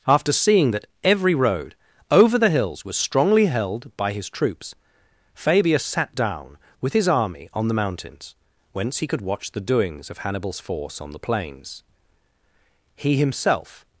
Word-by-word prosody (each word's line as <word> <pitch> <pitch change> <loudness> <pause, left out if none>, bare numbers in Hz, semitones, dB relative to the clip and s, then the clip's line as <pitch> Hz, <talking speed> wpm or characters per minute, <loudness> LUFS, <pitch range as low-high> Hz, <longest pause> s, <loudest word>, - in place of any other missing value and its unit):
After 145 +2 +4
seeing 190 - +5
that 105 -1 -5 0.2
every 185 -2 +4
road 130 -4 0 0.3
over 235 +3 +7
the 225 -2 +5
hills 155 - -1
was - - -4
strongly 210 +11 +4
held 115 - -4
by 100 0 -2
his 100 -2 -7
troops, - - -4 0.6
Fabius 160 -4 +3
sat - - -3
down 70 +1 -4 0.2
with 130 - -3
his 215 -4 +3
army 115 - 0
on 110 +1 -2
the 115 - 0
mountains, 100 -5 -6 0.4
whence 125 +4 -3
he 155 - -3
could - - -3
watch 100 +1 -6
the 105 - -7
doings 90 - -1
of - - -13
Hannibal's 100 -2 -6
force - - -8
on 75 0 -12
the 75 - -14
plains. 80 - -6 1.1
He 145 -1 0
himself 140 -2 -1
125 Hz, 160 wpm, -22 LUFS, 100-165 Hz, 1.1 s, over